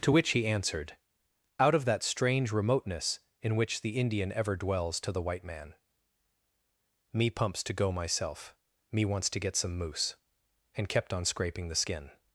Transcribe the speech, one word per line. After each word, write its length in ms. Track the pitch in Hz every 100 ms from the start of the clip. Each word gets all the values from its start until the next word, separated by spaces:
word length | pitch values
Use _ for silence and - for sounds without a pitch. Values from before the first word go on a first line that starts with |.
To 100 | -
which 200 | 147 160
he 180 | 123 110
answered, 500 | 107 - 82 73 - _ _ _ _ _ -
out 160 | 135
of 100 | 156
that 200 | 123 104
strange 480 | - - 127 135 123
remoteness 680 | 107 104 135 - 85 - - _ _
in 140 | 113 110
which 240 | 113 -
the 180 | 110 117
Indian 340 | 123 107 95
ever 240 | 107 104 92
dwells 440 | 95 92 85 -
to 100 | -
the 120 | 92
white 220 | 87 90
man, 300 | 87 80 76 - _ _ _ _ _ _ _ _ _ _ _ _ _
"Me 180 | 110 117
pumps 340 | - 110 87
to 80 | -
go 180 | 95 98
myself; 640 | 90 85 - 82 76 - _ _ _ _
me 120 | 110
wants 240 | 104 101 -
to 100 | 101
get 160 | 98 -
some 200 | 92 87
moose;" 380 | 82 73 - - _ _ _ _ _ -
and 120 | 104
kept 240 | 117 -
on 120 | 92
scraping 420 | 90 - 87 - 85
the 160 | 80
skin. 320 | - 82 69 - _